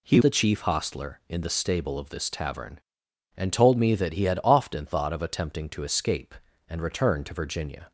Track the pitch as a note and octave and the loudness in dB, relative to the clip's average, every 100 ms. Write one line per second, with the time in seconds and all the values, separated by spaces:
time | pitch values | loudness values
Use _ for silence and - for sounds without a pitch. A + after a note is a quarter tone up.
0 | - C3+ C#3 - G#2+ G#2 - E2 - C2+ | 4 6 6 4 2 2 0 -2 -4 -8
1 | C#2+ C#2 _ F2 E2+ - - F2+ D2 C#2 | -10 -12 _ -6 -4 -4 0 -2 -2 -6
2 | C#2+ - - - D2+ C2+ A#1 - _ _ | -8 -8 -8 -6 -6 -6 -12 -16 _ _
3 | _ _ _ - F#2+ - B2+ B2 A2+ G#2 | _ _ _ -4 -2 6 6 8 4 2
4 | F2 F2 F#2+ F#2 A2+ C#3 - D2+ D2 D#2 | 0 0 0 2 4 4 4 -10 -4 -2
5 | D2+ D#2+ D#2+ - E2 E2 D#2 - D2 - | -2 -4 -4 -4 -6 -6 -8 -8 -4 -4
6 | - E2 - - _ _ _ E2 E2 - | -2 -4 -6 -20 _ _ _ -6 -6 0
7 | C3 D2+ C#2 - D2+ E2+ D2+ - - | 0 0 -4 -8 -6 -6 -6 -10 -18